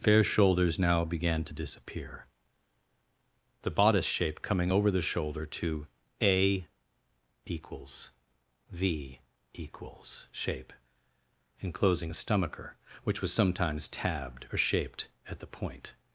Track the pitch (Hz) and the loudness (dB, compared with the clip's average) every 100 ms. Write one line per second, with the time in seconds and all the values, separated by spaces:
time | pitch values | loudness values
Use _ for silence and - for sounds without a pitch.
0 | - 107 104 - 98 90 90 82 87 85 | 8 6 6 6 6 6 2 4 4 4
1 | 85 85 85 80 78 76 73 - - 82 | 2 0 0 0 -2 -6 -8 -8 -10 -10
2 | 67 69 - _ _ _ _ _ _ _ | -10 -14 -18 _ _ _ _ _ _ _
3 | _ _ _ _ _ _ - 78 104 101 | _ _ _ _ _ _ -2 4 4 4
4 | - - 80 76 - 95 87 92 104 92 | 0 -2 -2 -2 -2 0 4 4 4 2
5 | 82 87 76 76 78 - 85 78 73 _ | 0 -2 -2 -4 -6 -4 -4 -4 -8 _
6 | _ _ 107 95 98 95 85 _ _ _ | _ _ 2 4 2 0 -6 _ _ _
7 | _ _ _ _ - 80 - 69 67 - | _ _ _ _ -6 -6 -6 -12 -10 -12
8 | - _ _ _ _ _ _ 87 95 78 | -14 _ _ _ _ _ _ -2 0 0
9 | 67 65 _ _ _ - 78 - - - | -6 -14 _ _ _ -12 -12 -10 -14 -12
10 | - - - - - 69 64 - _ _ | -12 -12 -14 -6 -4 -4 -8 -20 _ _
11 | _ _ _ _ _ _ 95 - 101 87 | _ _ _ _ _ _ -8 2 2 4
12 | 82 78 - 104 85 - - - _ - | -2 -6 0 0 0 -4 -14 -18 _ -6
13 | - 98 90 - 95 90 85 78 - - | -4 -2 0 2 2 2 0 -2 -6 -4
14 | 90 78 67 - - 98 - 92 71 - | -2 -2 -6 -12 -6 -2 0 0 -2 -8
15 | - _ - 85 - - 92 - - - | -10 _ -14 -12 -12 -8 -8 -8 -16 -20
16 | _ | _